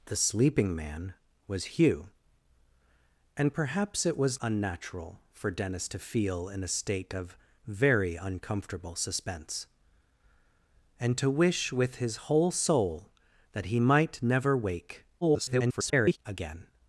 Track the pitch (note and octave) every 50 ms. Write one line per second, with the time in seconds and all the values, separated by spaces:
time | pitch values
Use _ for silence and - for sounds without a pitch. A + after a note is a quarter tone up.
0 | _ - - - - - - G#2 B2+ D3+ D3+ - G#2+ F#2+ E2+ D#2+ D#2 D2+ D2+ E2
1 | F2 F#2+ - _ _ _ _ _ _ - G2 F#2+ - - - - E3 C3+ E2+ C#2+
2 | F#2 F#2 _ _ _ _ _ _ _ _ _ _ _ _ _ _ _ _ _ _
3 | _ _ _ _ _ _ _ - C#3+ D3 - - D#3 B2+ C#3+ G3 G#3 G3+ - -
4 | - F3 D3 C3 C3+ C3+ B2+ - - A2+ A2 G#2 G2+ F#2+ F2 - - - - F2+
5 | E2 F2 F2+ - _ _ _ - - G#2 F2+ - G2+ F#2+ F#2 F2 - - - G2
6 | - - - A#2+ G#2 F#2+ F2+ F2 F2 F#2+ G2+ G2 F#2+ F2 - - - - G2+ F#2
7 | F2+ _ - F#2+ F2+ F2+ - - _ _ _ _ _ - G#2 G2 C3+ C#3+ B2+ G#2
8 | F#2+ F2 E2 E2 F#2 F#2+ F#2 F2+ - - G#2+ G2+ - - G2+ E2+ F2+ F2 E2+ -
9 | - G2 F#2 - - G2 F#2 E2 D2+ - - - - _ _ _ _ _ _ _
10 | _ _ _ _ _ _ _ _ _ _ _ _ _ _ _ _ _ _ _ _
11 | B2 A#2+ B2 B2+ C3+ C3+ C3+ D3 F3 F3+ F3 - - - C3+ B2+ B2+ B2+ B2+ -
12 | B2+ A#2 G#2+ - - - D3 D#3 E3+ F3+ - - - - E3 C3 G2+ F2 D#2+ D#2
13 | - _ _ _ _ _ _ _ _ _ _ G#2+ F#2 F2+ A2+ A#2+ A#2+ B2+ C#3 D3
14 | D#3+ D#3 - - B2 A#2 B2 C3 C3 C#3 C#3 B2+ G#2+ G2 F2 E2+ - - - -
15 | _ _ _ _ F3 E3 D3 C#3+ - - B2+ B2+ B2 B2 - - - - - C3+
16 | A2 G#2 - - _ - G2 - F2+ D2+ D#2 F2 - _ _ _ _